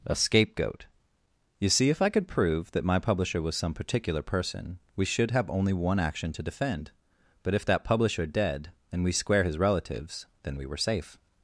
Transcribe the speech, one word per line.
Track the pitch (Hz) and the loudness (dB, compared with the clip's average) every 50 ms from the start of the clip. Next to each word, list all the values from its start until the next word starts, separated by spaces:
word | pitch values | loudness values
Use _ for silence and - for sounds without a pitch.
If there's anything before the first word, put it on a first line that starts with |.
| - | -2
"A | - - | -2 0
scapegoat. | - - - - 110 110 - _ - 71 52 - - - - _ _ _ _ _ _ _ _ _ _ _ _ _ _ | 0 0 4 6 4 4 4 _ -2 -2 -2 -4 -10 -18 -20 _ _ _ _ _ _ _ _ _ _ _ _ _ _
You | 101 98 | 0 2
see | - - 131 139 | 4 4 4 2
if | 151 - | 4 2
I | 190 208 | 2 2
could | - 220 180 | 2 0 0
prove | - - - 101 85 80 82 85 - | 0 0 2 2 4 2 0 -2 -2
that | - - - | -4 0 2
my | 92 90 | 2 2
publisher | 92 - - 87 87 90 - - 87 | 2 2 2 2 2 0 -2 -2 -2
was | 80 80 80 | -2 -2 -2
some | - - 82 80 | -2 -4 -4 -4
particular | - - - - 120 - - 80 76 76 | -4 -4 -2 -2 -2 -2 -2 -2 -2 -2
person, | - - 92 90 - - 98 92 - 90 - _ _ _ | -2 -2 -2 -2 -2 -8 -8 -10 -10 -12 -12 _ _ _
we | - 98 | -2 -2
should | - - - 117 113 | 0 2 0 0 2
have | 113 127 110 | 2 0 0
only | 82 - 95 98 98 98 | 0 0 0 2 2 2
one | 90 85 90 98 98 | 2 2 2 2 2
action | 82 78 - - - 82 | 0 0 -2 -4 -6 -6
to | 78 - | -6 -4
defend; | 80 - - - - - 104 76 78 - _ _ _ _ _ _ _ _ _ _ _ | -8 -8 -4 -4 -4 -2 -2 -4 -8 -12 _ _ _ _ _ _ _ _ _ _ _
but | - 95 | 0 0
if | 104 - | 0 2
that | - 95 85 - | 2 0 0 2
publisher | - 113 113 117 107 - - 82 | 0 2 2 2 0 0 -2 -4
dead, | 76 - 107 104 85 71 71 73 85 - _ _ _ - | -2 0 0 0 0 -2 -4 -8 -14 -18 _ _ _ -4
and | 90 90 | 0 0
we | 90 | 0
square | 87 - - - 104 101 90 | 0 -2 0 2 2 2 2
his | 90 76 | 0 0
relatives, | 78 92 101 101 85 - - 76 - 76 80 - - - _ _ _ - | 2 2 2 2 0 -2 -4 -8 -8 -8 -10 -14 -16 -16 _ _ _ -8
then | 73 69 | -8 -6
we | 69 67 | -6 -6
were | 67 73 | -8 -6
safe. | - - 110 113 87 78 - - _ _ _ _ _ | -4 -2 -2 -2 -2 -4 -8 -18 _ _ _ _ _